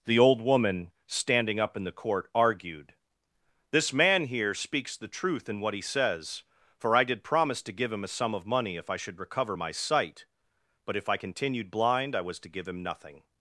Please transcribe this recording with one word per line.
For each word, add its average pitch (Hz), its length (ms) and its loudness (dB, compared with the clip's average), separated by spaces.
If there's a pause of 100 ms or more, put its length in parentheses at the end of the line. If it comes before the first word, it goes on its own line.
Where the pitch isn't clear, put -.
The 113 120 4
Old 123 240 8
Woman, 107 480 2 (160)
standing 110 540 0
up 107 180 -2
in 98 60 -4
the 90 80 -4
Court, 98 420 -2
argued: 90 640 0 (720)
"This 151 240 0
man 175 320 4
here 110 300 -2
speaks - 420 -6
the 107 100 -12
truth 175 400 -4
in 104 120 -6
what 101 160 -2
he 98 60 -6
says; 92 600 -2 (380)
for 113 160 2
I 127 80 8
did 123 200 -2
promise 156 380 2
to - 100 -10
give 110 220 -2
him 101 100 -4
a 95 40 -6
sum 113 260 -2
of 92 140 -6
money 110 300 0
if 80 120 -10
I 95 80 -2
should 90 220 -10
recover 104 360 -4
my 82 200 -4
sight: - 520 -2 (600)
but 101 100 -4
if 101 140 -4
I 101 80 2
continued 107 560 -6
blind, 123 440 0
I 95 60 0
was 87 200 -8
to 85 120 -18
give 87 140 -8
him 90 160 -8
nothing. 85 400 -10 (180)